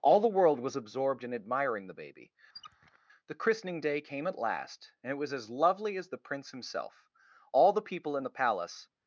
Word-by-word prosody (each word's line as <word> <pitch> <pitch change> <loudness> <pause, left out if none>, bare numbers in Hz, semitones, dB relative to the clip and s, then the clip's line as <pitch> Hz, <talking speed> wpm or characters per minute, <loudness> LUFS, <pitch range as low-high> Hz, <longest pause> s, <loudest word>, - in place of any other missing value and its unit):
All 200 - +9
the 235 - +5
world 190 - +5
was 135 +3 -4
absorbed 130 +1 -2
in 125 0 -7
admiring 120 -4 -1
the 95 - -14
baby. - - -17 0.9
The - - -8
christening 195 -7 0
day 150 -1 0
came 145 0 -8
at 185 - -3
last, - - -4
and 130 - -3
it 140 - -5
was 145 -1 -4
as 120 -6 -6
lovely 190 - +2
as 185 -1 -6
the - - -9
Prince 140 -1 -8
himself. 125 -3 -9 0.4
All 195 - +8
the 215 - +1
people 170 -8 -6
in 135 - -2
the - - -6
palace - - -1
145 Hz, 200 wpm, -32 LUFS, 130-185 Hz, 0.9 s, All